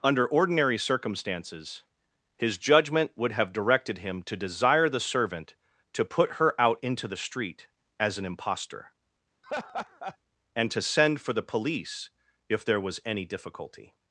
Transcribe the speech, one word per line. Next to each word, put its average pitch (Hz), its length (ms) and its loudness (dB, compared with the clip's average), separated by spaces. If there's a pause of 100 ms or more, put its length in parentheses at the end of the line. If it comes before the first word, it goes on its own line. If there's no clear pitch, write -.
Under 135 220 4
ordinary 151 540 4
circumstances 92 1040 -4 (540)
his 110 200 0
judgment 151 600 4
would 117 160 -2
have 104 200 0
directed 107 460 2
him 92 240 -6
to 104 140 -8
desire 123 520 2
the 127 120 -2
servant 92 540 -2 (380)
to 117 120 0
put - 300 2
her 160 280 2
out 117 220 6
into 123 260 -4
the 92 80 -6
street - 500 -8 (320)
as 104 200 0
an 95 80 -4
impostor, - 680 -6 (1600)
and 113 160 0
to 107 100 -2
send 151 380 2
for 127 140 -4
the 107 100 0
police - 640 -6 (380)
if 107 160 -2
there 107 160 2
was 95 260 -6
any 104 200 -4
difficulty. - 720 -12 (140)